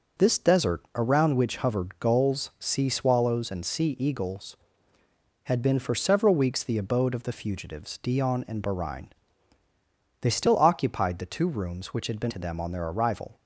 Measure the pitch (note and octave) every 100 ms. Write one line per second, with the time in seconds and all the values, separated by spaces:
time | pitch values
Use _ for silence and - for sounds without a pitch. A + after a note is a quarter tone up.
0 | _ - G3 - - F#3 A2+ E2 _ -
1 | A#2 C#3+ D#3+ B2+ A#2+ - C3 G#2+ F2+ -
2 | A#2 A#2+ C3+ C3+ - _ - - C3+ -
3 | C3 B2 A#2+ A#2+ A2+ F2+ - - E3 C3
4 | C#3 C3 F#2 G2 - - _ _ _ _
5 | _ _ _ _ - B2+ C3 C3+ - A#2+
6 | - G3+ A3 E3 C3 - - A2 G2 B2
7 | B2+ A#2+ B2 - A2 F#2+ - D2+ - -
8 | - B2+ C3 B2+ - A2 G2+ F#2 D#2+ C2+
9 | - _ _ _ _ _ _ _ _ _
10 | _ _ B2 - A#3+ G#3 D#3 F3 B2 -
11 | F#2 F2+ F#2 - F3 B2+ F2+ F2 - A#2
12 | - A2 A#2+ G2 F2 E2+ E2+ F2+ E2 F2+
13 | A#2 - - -